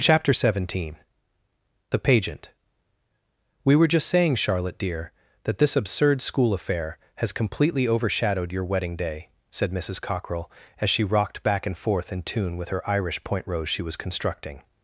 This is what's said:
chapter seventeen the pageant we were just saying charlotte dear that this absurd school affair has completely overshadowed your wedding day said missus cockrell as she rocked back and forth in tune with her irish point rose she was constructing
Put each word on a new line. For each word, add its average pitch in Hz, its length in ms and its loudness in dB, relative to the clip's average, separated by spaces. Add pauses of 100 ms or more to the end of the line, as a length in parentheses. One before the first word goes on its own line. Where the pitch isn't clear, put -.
chapter 156 320 4
seventeen 92 640 0 (920)
the - 80 0
pageant 101 540 0 (1120)
we 139 100 8
were 160 120 6
just 156 200 2
saying 175 280 4
charlotte 90 420 -2
dear 85 340 -4 (320)
that 110 140 -2
this - 180 4
absurd 139 460 2
school 117 320 2
affair 82 440 -4 (180)
has - 180 0
completely 135 520 0
overshadowed 107 640 0
your 92 140 -2
wedding 90 320 -2
day 82 320 -6 (220)
said 92 240 -2
missus 92 260 -2
cockrell 87 500 -4 (300)
as 104 80 0
she - 160 2
rocked 101 400 0
back 101 220 0
and 92 100 -2
forth 98 380 -2
in 90 80 -4
tune 90 340 -2
with 87 140 -6
her 92 200 -4
irish 98 340 0
point 95 220 -2
rose 82 220 -2
she - 140 -4
was 82 160 -2
constructing 80 640 -4 (220)